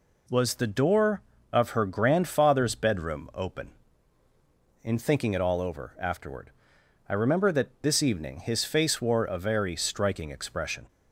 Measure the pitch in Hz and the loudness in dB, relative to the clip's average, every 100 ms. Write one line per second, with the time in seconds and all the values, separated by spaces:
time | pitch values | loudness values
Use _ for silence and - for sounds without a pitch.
0 | _ _ _ 123 123 - 117 101 147 214 | _ _ _ 0 0 -2 -2 2 4 4
1 | 214 202 _ _ _ 120 117 117 101 92 | 2 0 _ _ _ 0 2 0 0 2
2 | 113 165 180 - 151 135 120 - 110 98 | 4 4 2 4 4 4 0 0 0 0
3 | 80 76 85 - 92 69 58 - _ _ | -4 -6 -8 -8 -6 -8 -16 -20 _ _
4 | _ _ _ _ _ _ _ _ 113 117 | _ _ _ _ _ _ _ _ -4 -2
5 | - 143 113 92 90 90 90 76 62 - | 0 0 0 0 0 0 -2 -6 -14 -6
6 | 90 85 76 65 - _ _ _ _ _ | -4 -4 -8 -14 -16 _ _ _ _ _
7 | _ 101 117 175 202 147 - _ 147 - | _ 0 2 2 2 2 -2 _ -2 0
8 | 143 90 71 69 - 113 - 156 156 - | 0 -2 -6 -8 -4 -4 -2 0 0 -2
9 | 117 117 104 90 98 110 98 82 - - | 0 0 0 -4 -2 0 -2 -4 -6 -2
10 | 101 92 78 67 - 85 78 - 60 _ | -2 -2 -8 -10 -8 -6 -6 -8 -12 _
11 | _ | _